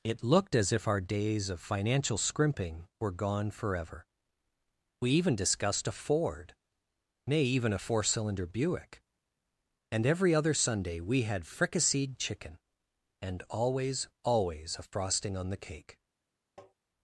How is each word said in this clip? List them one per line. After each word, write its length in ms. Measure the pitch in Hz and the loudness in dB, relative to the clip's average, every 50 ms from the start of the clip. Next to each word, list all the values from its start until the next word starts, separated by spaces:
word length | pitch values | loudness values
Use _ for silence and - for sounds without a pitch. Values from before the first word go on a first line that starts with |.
| _ | _
It 200 | 113 117 - - | -4 -4 -4 2
looked 320 | 117 151 190 196 - - | 4 4 4 4 4 2
as 160 | 120 101 - | 2 4 4
if 160 | 120 110 - | 0 0 2
our 120 | 110 101 98 | 0 0 0
days 520 | 92 92 104 104 104 107 110 107 98 95 | 0 -2 -2 0 0 0 0 -2 -2 -4
of 80 | 92 82 | -6 -8
financial 580 | - - 107 98 98 110 127 139 139 - 117 | -4 -4 -2 0 2 2 2 2 2 0 -2
scrimping 720 | 92 - - - - 151 151 143 - 95 82 80 82 85 - _ _ | 0 -2 -2 2 2 2 2 2 0 -4 -6 -6 -10 -14 -16 _ _
were 120 | 113 101 | -4 -4
gone 400 | 90 87 104 101 101 104 104 107 | -2 -2 -2 0 0 0 -2 -2
forever. 560 | - - - 104 92 87 82 - - 78 - _ _ _ _ _ _ _ _ _ _ _ _ _ _ _ _ _ _ _ | -4 -4 -2 -2 -2 -2 -4 -8 -12 -18 -18 _ _ _ _ _ _ _ _ _ _ _ _ _ _ _ _ _ _ _
We 120 | 123 123 | 2 4
even 240 | 135 170 180 190 127 | 4 4 4 4 2
discussed 520 | 95 95 - - - 107 101 98 - - | 2 2 0 0 0 0 0 0 0 -4
a 40 | - | -4
Ford! 640 | - - - - 147 160 170 113 80 76 80 - - _ _ _ _ _ _ _ _ _ _ _ _ _ _ | -6 -6 -2 0 0 2 2 -2 -4 -6 -14 -18 -20 _ _ _ _ _ _ _ _ _ _ _ _ _ _
nay 160 | - 143 160 143 | 0 2 2 2
even 280 | 123 131 131 117 113 | 2 2 2 2 2
a 60 | 101 | 0
four 260 | 92 - - 117 110 | 0 0 0 0 2
cylinder 440 | 104 - - 117 107 107 101 92 90 | 2 2 0 0 0 -2 -2 -2 -4
Buick! 560 | 85 - 107 139 180 165 - - _ - - _ _ _ _ _ _ _ _ _ _ _ _ _ _ _ _ _ _ | -4 -2 -2 0 0 -2 -4 -6 _ -20 -20 _ _ _ _ _ _ _ _ _ _ _ _ _ _ _ _ _ _
And 140 | 120 110 113 | 0 2 2
every 280 | 131 165 175 190 180 160 | 2 2 4 4 4 4
other 200 | 156 151 160 143 | 4 4 2 2
Sunday 480 | - - 131 113 101 90 87 85 85 | 2 2 0 0 0 -2 -2 -4 -6
we 220 | 85 92 127 135 113 | -2 0 2 2 2
had 180 | 107 104 92 | 0 -2 -4
fricasseed 760 | 80 - - - 180 - - 175 - - - 139 139 135 127 | -4 -8 -2 -2 -2 0 2 0 2 2 2 0 -2 -2 -6
chicken, 400 | - - - 107 - - 87 82 - _ _ _ _ _ _ _ _ _ _ _ _ | -8 -6 -6 -6 -8 -10 -16 -16 -16 _ _ _ _ _ _ _ _ _ _ _ _
and 220 | 98 95 92 90 - _ | -6 -6 -6 -6 -6 _
always, 580 | - 107 117 127 131 135 131 135 135 131 - - _ _ - | -2 0 0 2 2 0 -2 -2 -2 -4 -6 -8 _ _ 0
always 540 | - 120 113 98 87 80 76 80 82 - | 4 4 4 4 2 -2 -6 -8 -10 -10
a 60 | - 101 | -10 -10
frosting 520 | _ - 104 95 95 95 - - 104 95 | _ -4 -4 -2 0 -2 -2 -2 -4 -4
on 140 | 92 90 92 | -2 -2 -4
the 80 | 98 | -4
cake. 420 | - - - 82 73 - - - _ _ _ _ _ _ _ _ _ _ _ _ - - - _ _ _ _ _ _ | -6 -8 -14 -14 -14 -14 -20 -20 _ _ _ _ _ _ _ _ _ _ _ _ -20 -20 -20 _ _ _ _ _ _